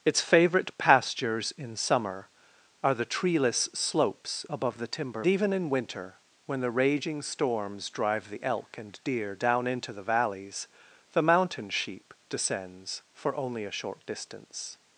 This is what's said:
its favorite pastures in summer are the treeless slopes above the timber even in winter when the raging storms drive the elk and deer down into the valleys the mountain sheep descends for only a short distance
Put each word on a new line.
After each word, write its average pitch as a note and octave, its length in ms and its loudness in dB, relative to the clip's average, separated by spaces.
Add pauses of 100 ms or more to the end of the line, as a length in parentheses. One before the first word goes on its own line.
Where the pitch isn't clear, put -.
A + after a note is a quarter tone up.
its - 160 2
favorite F3 600 4
pastures A#2 800 4
in A#2 160 -10
summer G2+ 520 0 (560)
are C3+ 120 4
the A2+ 100 -2
treeless D3+ 720 2
slopes - 720 -2
above A#2+ 300 -2
the A#2 80 -4
timber A#2+ 380 -6
even G3 260 4
in F#3 200 0
winter G#2+ 480 -4 (260)
when C3+ 160 -4
the B2 80 0
raging C#3 540 0
storms G#2 680 -4
drive G#2+ 400 -2
the G#2 140 -10
elk A#2 340 -4
and G#2 260 -14
deer G#2+ 320 -2
down A#2+ 320 2
into B2+ 260 -4
the G2+ 100 -12
valleys G2 640 0 (480)
the D#3+ 80 4
mountain E3 480 2
sheep - 420 -6 (160)
descends F#2+ 720 -6 (140)
for C#3 200 -2
only B2 300 -4
a G2 60 -6
short - 340 -8
distance - 720 -12 (200)